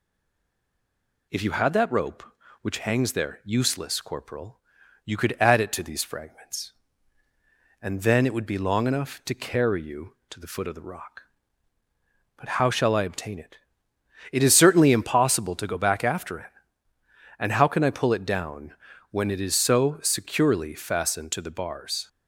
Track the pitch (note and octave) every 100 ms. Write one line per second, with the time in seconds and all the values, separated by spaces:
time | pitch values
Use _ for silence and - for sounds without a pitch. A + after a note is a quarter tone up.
0 | _ _ _ _ _ _ _ _ _ _
1 | _ _ _ G2+ G2+ - B2+ G3 A#3 A#2
2 | C#2+ - - _ - - G#2+ - - A#2
3 | B2 - D2 - G2+ A#2 B2 - D#2+ -
4 | - D2 - D2 F#2 - _ _ - _
5 | - G#2 A#2+ - A#2 A#2+ G2+ - E2 D#2
6 | - D#2+ D#2 - - - - _ _ _
7 | _ _ _ _ _ _ _ _ G#2 F#2+
8 | A2 A#2+ B2+ A2+ G#2+ G2 F#2+ G2+ B2 C#3
9 | C#3 - - B2+ - B2 A#2+ F#2+ D2+ C#2+
10 | F2 _ _ - E2+ - F2+ D#2 E2 F2+
11 | - - _ _ _ _ _ _ _ _
12 | _ _ _ _ - - B2+ - A#2 G#2+
13 | F#2 - - F#2+ - - _ _ _ _
14 | _ - - C3 C3+ - E3+ F3+ D3+ A#2
15 | - B2 B2+ - F#2 F2+ G2+ F#2 G2+ G2+
16 | A#2+ E3 - E2 - _ _ _ _ _
17 | _ _ - - G#2+ G#2+ D3 E3 D3 -
18 | B2+ G#2+ F#2+ F#2+ D#2+ D2 D2 - - -
19 | _ G2+ G2+ F#2+ F#2+ - - B2 C#3 D#3
20 | - - - - D3+ G2 D#2 D2+ - E2+
21 | D#2+ - D#2 - E2 D#2+ F2 C#2 D2 -
22 | - _